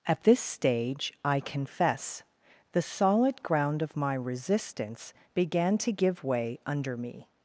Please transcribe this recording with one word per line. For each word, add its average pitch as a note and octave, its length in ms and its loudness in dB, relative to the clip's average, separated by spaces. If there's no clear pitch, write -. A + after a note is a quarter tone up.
"At - 180 -2
this A#3+ 160 6
stage, B2+ 720 -2
I C#3+ 160 2
confess, - 800 -2
the F3 80 2
solid A3 640 2
ground D3+ 380 0
of D#3 160 -4
my C#3+ 160 -2
resistance B2+ 1000 -4
began F3+ 440 2
to A#3 140 -2
give F#3 320 0
way A#2+ 420 -2
under C3+ 300 -2
me. A#2+ 300 -10